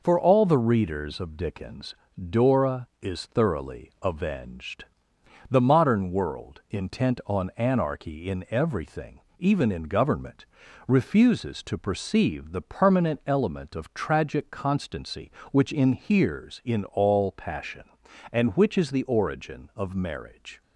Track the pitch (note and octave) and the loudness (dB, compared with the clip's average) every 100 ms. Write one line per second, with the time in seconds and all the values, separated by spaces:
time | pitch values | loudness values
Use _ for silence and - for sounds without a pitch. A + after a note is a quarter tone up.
0 | - F3 E3+ G#3+ G#3 C#3 A2+ A#2 F#2+ D2+ | 2 4 6 6 6 4 4 4 2 -2
1 | D2 - F2 D#2 E2 - B1+ B1 - - | -6 -8 -10 -6 -6 -6 -14 -14 -16 -18
2 | _ - F2+ G#2+ B2+ C3+ C3+ B2+ B2 _ | _ -14 -2 4 4 4 2 -2 -10 _
3 | G2+ E2+ - - G#2+ D2+ C2+ B1+ - _ | -8 -8 -4 0 2 0 -6 -12 -16 _
4 | F#2+ D#2 D#2+ C#2 B1 B1 - - - _ | -4 -2 -6 -6 -12 -14 -14 -16 -18 _
5 | _ _ _ - - C3 B2 D#3 D3+ G#2+ | _ _ _ -20 0 2 6 4 4 2
6 | F#2 F#2 F2 B1+ A#1 - _ G2+ F#2+ - | 0 -2 -2 -4 -14 -20 _ -8 -8 -2
7 | B2+ B2 - G2+ F2+ - A#2+ B2+ D2+ D2 | -2 -2 -2 -2 -2 -2 0 0 -2 -4
8 | - D#2 F2+ F2+ - A2+ E3 A2 D2 - | -10 -8 -6 -6 -4 -2 -2 -4 -8 -12
9 | A#1 A#1 _ _ F#3+ G3+ A#2+ F2 D#2 G2 | -14 -20 _ _ 2 2 2 0 -2 0
10 | C#3 F2+ C2 - - _ - - - B2+ | 2 0 -6 -16 -20 _ -20 -16 0 0
11 | - G3+ B3 D3+ C#2+ C2+ - F#2+ - - | 4 4 4 4 -4 -12 -8 -6 -4 -6
12 | - A3+ D#3+ D2 D2+ F2+ - - G3 F#3 | 0 2 2 -2 -8 -8 -8 2 4 4
13 | E3 C#3+ - C#3 A2 C#2+ C#2 E2 D#2 - | 2 -2 -2 0 0 -4 -10 -10 -10 -10
14 | - D#3 D#3 D3 - - C#3+ C#3+ - D3 | -2 0 0 -4 -6 -6 -2 -2 -4 -12
15 | B2+ - C#3 - - C#3 C#3 D3+ C3 A#2+ | -10 -14 -14 -20 0 2 2 2 2 2
16 | - G3+ A#2 C#2 - - - A2+ F#2+ - | 2 2 2 -2 -12 -12 -4 -4 -2 0
17 | G2+ G#2 G2 - - D2 - D2 - _ | 4 4 0 -6 -10 -8 -10 -16 -20 _
18 | _ - - A#2 A#2+ F#2+ G#3+ - D3 C3+ | _ -20 -4 0 0 2 2 2 0 -2
19 | - A2+ F2+ C2 - - E2 - F#2+ F#2+ | 0 2 0 -4 -12 -16 -16 -8 -6 -4
20 | F2+ C#2 A1 - - - _ | -4 -6 -10 -20 -20 -20 _